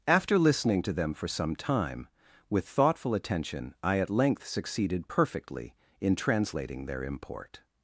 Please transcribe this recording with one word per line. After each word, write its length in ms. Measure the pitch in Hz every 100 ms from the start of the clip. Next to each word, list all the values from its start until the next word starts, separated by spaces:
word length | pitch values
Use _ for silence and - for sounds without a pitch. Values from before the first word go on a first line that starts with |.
| -
After 320 | 175 - 202
listening 420 | 160 139 117 95
to 100 | 87
them 200 | 82 80
for 140 | 78 87
some 280 | - 80
time, 520 | 78 - 131 76 64 64 _ _ _ _
with 180 | 104 -
thoughtful 460 | - 143 165 131
attention, 640 | 107 - 87 76 73 64 _
I 160 | 87 98
at 100 | 92
length 380 | 107 139 117 -
succeeded 640 | - - - 92 90 -
perfectly 680 | - 160 80 - 65 58 _ _ _
in 160 | 95 95
translating 720 | - 110 104 78 64 65 69
their 180 | 65
import. 560 | 67 69 - - - - _ _